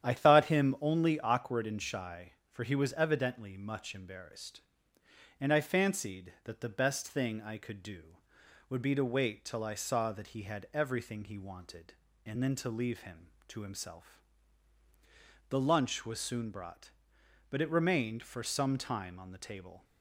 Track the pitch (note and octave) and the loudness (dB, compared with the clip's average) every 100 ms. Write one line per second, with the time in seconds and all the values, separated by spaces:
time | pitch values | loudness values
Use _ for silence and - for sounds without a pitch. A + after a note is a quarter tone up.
0 | B2 B2 D3+ D3+ D3 D#3 C#3 C3+ D3 E3 | 0 8 10 10 10 4 4 2 0 4
1 | E3 D#3 A#2 B2 - A#2+ A2 G#2+ - G#2 | 2 2 2 2 2 -4 -2 -4 -4 -6
2 | F2+ F2 F2 _ _ - A#2+ C#3 C#3 D#3+ | -8 -12 -14 _ _ -10 -2 0 0 0
3 | D#3+ D3 B2+ A#2+ G#2 F#2+ G2+ G#2+ - F#2+ | 0 2 0 -4 -12 -10 -8 -8 -8 -12
4 | F#2 F#2 F2 - - - _ _ _ _ | -12 -14 -14 -16 -16 -18 _ _ _ _
5 | _ - - _ C#3 D3+ D3 F3+ G3 G3 | _ -20 -20 _ 4 4 4 2 2 0
6 | G#2 F#2 F#2 - - A2 A#2+ G#2 C3+ C3+ | -6 -8 -14 -14 -12 -8 -8 0 0 0
7 | - C#3+ B2 A2 G#2+ G#2+ - G#2 G2+ F#2 | -6 -2 -2 -4 -8 -10 -10 -10 -10 -14
8 | D#2+ E2 _ - - - _ C3 C#3 C#3 | -16 -20 _ -20 -20 -20 _ -2 0 2
9 | C3 C3 B2 G#2 - A2+ A2 G#2 - B2 | 2 2 0 -2 -8 -6 -4 -6 0 0
10 | A2+ G#2 G2+ A2+ G2+ G#2 - D3 C#3+ B2+ | 0 -4 -10 -10 -8 -8 -6 -2 0 -2
11 | - G#2+ F#2+ G2+ F#2+ F#2 F2+ E2+ E2 - | -4 -12 -10 -10 -10 -14 -14 -18 -20 -20
12 | _ _ - A2 C3 C3+ B2+ A2+ B2 G#2+ | _ _ -8 0 0 0 -4 -2 -2 -4
13 | G2+ E2 F2 _ - A2+ G2+ G2 - E2+ | -10 -18 -20 _ -14 -10 -8 -10 -12 -14
14 | - - _ _ _ _ _ _ _ _ | -20 -20 _ _ _ _ _ _ _ _
15 | _ - - - _ C3+ C3+ E3 B2+ - | _ -20 -20 -20 _ 0 4 4 2 -2
16 | A2+ A2 - A#2+ A2+ G2 F2 - - _ | -6 -6 -4 -4 -6 -8 -12 -14 -20 _
17 | _ _ _ _ _ C#3 D#3 E3 E3+ E3+ | _ _ _ _ _ -2 2 4 4 4
18 | A2 A2+ - B2 A2 - C3+ C3+ - A2+ | 2 -6 -8 -8 -4 0 2 0 0 -4
19 | F#2 F2+ F#2 F#2 - G2+ F2+ F2+ _ _ | -4 -12 -14 -14 -10 -12 -12 -18 _ _